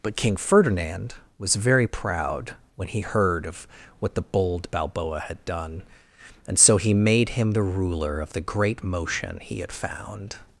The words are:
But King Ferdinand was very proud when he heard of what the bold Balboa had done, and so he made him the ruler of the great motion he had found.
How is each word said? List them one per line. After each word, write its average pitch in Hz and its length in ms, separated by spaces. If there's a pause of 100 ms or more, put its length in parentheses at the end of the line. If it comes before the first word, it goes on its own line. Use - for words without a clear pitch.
But 107 120
King 107 200
Ferdinand 98 800 (220)
was 98 180
very 120 320
proud 78 680 (200)
when 107 120
he 110 140
heard 92 440
of - 220 (320)
what - 160
the - 60
bold 90 500
Balboa 80 480
had - 260
done, 82 380 (640)
and 95 100
so 107 200
he 104 160
made 110 360
him 110 220
the 107 100
ruler 87 580
of 76 140
the 82 80
great 104 420
motion 90 580
he - 180
had - 120
found. 104 640 (240)